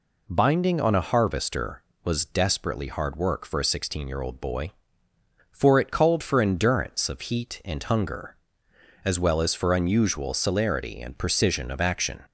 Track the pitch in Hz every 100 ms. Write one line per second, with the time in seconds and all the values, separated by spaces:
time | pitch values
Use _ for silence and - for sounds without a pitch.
0 | _ _ - 87 117 165 180 170 110 98
1 | - 120 107 71 - - 55 - _ _
2 | 87 78 - - 95 - - 57 71 -
3 | 73 76 92 76 - 76 69 73 - 78
4 | 67 67 64 64 69 62 80 _ _ _
5 | _ _ _ _ _ _ 139 135 - -
6 | 160 165 - 131 104 90 110 123 64 -
7 | - - - 120 120 - - - - 113
8 | 95 98 - _ _ _ _ _ _ _
9 | 98 87 87 80 82 - 90 90 87 110
10 | 104 78 67 67 - 92 110 69 117 98
11 | 60 - 87 - 101 82 62 69 87 90
12 | - - -